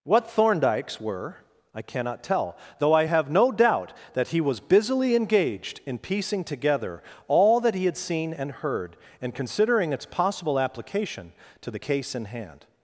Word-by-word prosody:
What 225 +8 +3
Thorndyke's 220 -6 +2
were - - -7 0.4
I - - -9
cannot 120 -2 -5
tell, - - -2 0.2
though 150 +1 +3
I 160 0 +6
have 160 -3 +1
no 220 - +5
doubt 235 -2 +3 0.2
that 125 -1 -1
he 165 0 +1
was 135 -8 -1
busily 240 - +3
engaged 210 - +1
in 125 -3 -6
piecing 195 -1 -3
together 145 - -2 0.2
all 220 +6 +6
that 235 -4 +1
he 185 0 -2
had 180 - 0
seen 160 -1 -3
and 140 -3 -6
heard 90 - -5 0.3
and 125 -1 -6
considering 195 - +1
its 135 - -4
possible 175 -7 -1
application 130 - -5 0.3
to - - -9
the - - -8
case 140 -3 -3
in 115 -4 -6
hand. 100 -11 -12
160 Hz, 170 wpm, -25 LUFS, 130-210 Hz, 0.4 s, I